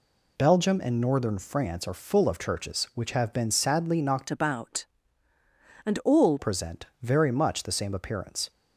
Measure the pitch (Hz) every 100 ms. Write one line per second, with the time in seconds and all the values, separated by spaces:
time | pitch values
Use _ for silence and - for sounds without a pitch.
0 | _ _ _ - 143 180 190 190 123 120
1 | 120 135 117 101 - 143 107 87 - 90
2 | - 202 147 80 - 85 - - - -
3 | 117 131 117 127 113 - 139 156 170 170
4 | 139 135 - 156 151 127 - - - _
5 | _ _ _ _ _ _ _ - - 208
6 | - 302 214 143 - 92 82 85 - _
7 | 117 143 156 123 147 - - - 101 95
8 | - 101 - - - _ _